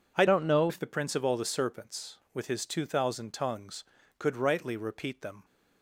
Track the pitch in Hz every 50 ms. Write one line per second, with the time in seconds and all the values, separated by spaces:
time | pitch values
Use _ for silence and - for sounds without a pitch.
0 | _ _ _ - 190 190 196 175 151 160 151 151 160 170 160 - 156 139 - 151
1 | 147 143 - 143 127 135 123 117 113 - - - 135 117 - - - _ - -
2 | - - - _ _ _ _ 131 - - 123 110 - - - 165 147 135 - 143
3 | 131 127 117 120 113 107 - - 139 131 117 104 101 101 - - - _ _ _
4 | _ _ _ _ - 147 135 120 127 139 151 175 - 127 117 107 107 110 - -
5 | - 135 131 _ - 101 98 104 - _ _ _ _ _ _ _